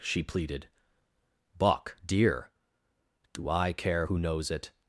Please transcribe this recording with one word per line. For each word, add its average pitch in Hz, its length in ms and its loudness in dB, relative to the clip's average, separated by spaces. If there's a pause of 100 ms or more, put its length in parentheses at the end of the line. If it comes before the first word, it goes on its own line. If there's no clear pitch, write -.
she - 220 -2
pleaded. 73 440 -4 (880)
"Buck, - 480 2
dear!" 92 460 2 (840)
"Do - 140 -8
I 87 240 0
care 85 360 -2
who 87 160 0
knows 80 340 -2
it? 78 220 -6 (160)